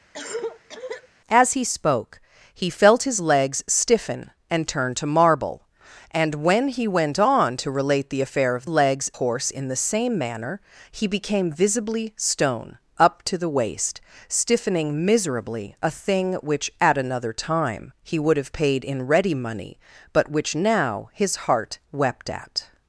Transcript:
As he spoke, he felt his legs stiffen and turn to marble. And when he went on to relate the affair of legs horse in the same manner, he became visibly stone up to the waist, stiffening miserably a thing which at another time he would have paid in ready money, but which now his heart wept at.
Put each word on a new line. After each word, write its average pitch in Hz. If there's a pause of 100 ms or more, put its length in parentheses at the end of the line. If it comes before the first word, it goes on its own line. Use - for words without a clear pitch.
(1300)
As 247
he 262
spoke, - (340)
he 180
felt 214
his 240
legs 139
stiffen - (180)
and 160
turn 127
to 156
marble. 147 (440)
And 156
when 185
he 240
went 165
on 202
to 143
relate 139
the 135
affair 131
of 123
legs 139
horse 127
in 135
the 127
same 226
manner, 117 (280)
he -
became 190
visibly 214
stone - (200)
up -
to 185
the 170
waist, 117 (260)
stiffening 165
miserably 120
a 160
thing 185
which 147 (120)
at 151
another 127
time 143 (100)
he 160
would 151
have 139
paid 139
in 131
ready 170
money, 113 (320)
but 156
which 147
now 151
his 196 (120)
heart 117 (120)
wept 139
at. - (200)